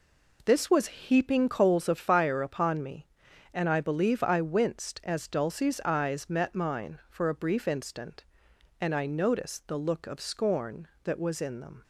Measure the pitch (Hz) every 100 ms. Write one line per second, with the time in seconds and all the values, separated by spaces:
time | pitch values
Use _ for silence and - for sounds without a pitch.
0 | _ _ _ _ - 247 - 339 - -
1 | - 262 - 269 254 - 196 175 175 165
2 | - 180 160 135 139 - 170 156 135 151
3 | - _ - - - 185 175 160 156 151
4 | 202 240 - 175 160 185 233 - - -
5 | - 160 - 151 156 - 277 - - 151
6 | 143 143 - 165 175 185 165 131 107 156
7 | _ - 165 156 160 220 - 139 - -
8 | 123 - _ _ _ _ _ _ 170 151
9 | 139 151 208 247 - - - 147 151 160
10 | - 139 - - 220 165 117 113 160 _
11 | - 156 170 160 143 120 - 123